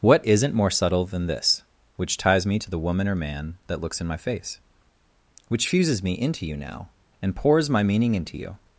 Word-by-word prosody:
What - - +7
isn't 110 +6 +4
more 100 -4 +3
subtle 90 -1 +2
than 90 -1 -5
this 80 - +3 0.3
which - - -2
ties 95 +1 +3
me 100 +1 +1
to 105 - -4
the 85 - -4
woman 90 +4 -1
or 100 -1 -1
man 75 0 -6
that 75 - -5
looks 85 +2 -4
in 85 - -5
my 80 - -4
face? - - -6 0.9
Which 115 0 +1
fuses 165 - +2
me 90 -1 -2
into 130 - -3
you 75 -1 -7
now, 75 +1 -11 0.3
and 95 -1 -2
pours 150 +1 +3
my 105 -6 +3
meaning 110 +3 +2
into 90 -6 -5
you? - - -11
95 Hz, 210 wpm, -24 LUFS, 85-110 Hz, 0.9 s, What